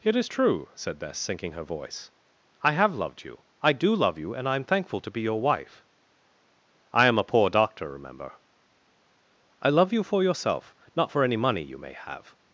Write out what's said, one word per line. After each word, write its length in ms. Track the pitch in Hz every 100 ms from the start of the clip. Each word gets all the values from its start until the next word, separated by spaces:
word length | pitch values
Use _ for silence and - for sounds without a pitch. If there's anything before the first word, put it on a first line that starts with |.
"It 140 | 214
is 120 | 233 240
true," 440 | - 254 92 -
said 240 | - - 76
Bess 200 | 76 -
sinking 340 | - 92 90
her 240 | 80 78 80
voice. 340 | 67 - - _ _ _ _ _
"I 100 | 147
have 220 | 151 208
loved 280 | 135 78 -
you. 200 | 67 60 _ _
I 120 | 151
do 200 | 135 190
love 240 | 220 104 80
you 160 | 80
and 140 | 120 131
I 80 | 135
am 80 |
thankful 380 | 131 196 180 101
to 80 | 107
be 100 | 113
your 200 | 110 110
wife." 420 | 131 104 - - _ _ _ _ _ _ _ _ _ _ _
"I 160 | 117 123
am 120 | 110
a 60 |
poor 260 | - 117 98
doctor 400 | 107 110 - 76
remember." 420 | 69 69 65 67 - _ _ _ _ _ _ _ _ _ _ _ _
"I 80 | 131
love 240 | 151 185
you 100 | 226
for 200 | 190 196
yourself, 520 | 185 175 - 76 - _ _ -
not 140 | 165
for 120 | 147
any 140 | 127 113
money 260 | 127 98
you 140 | 69 65
may 160 | 69
have." 420 | - - 69 - _ _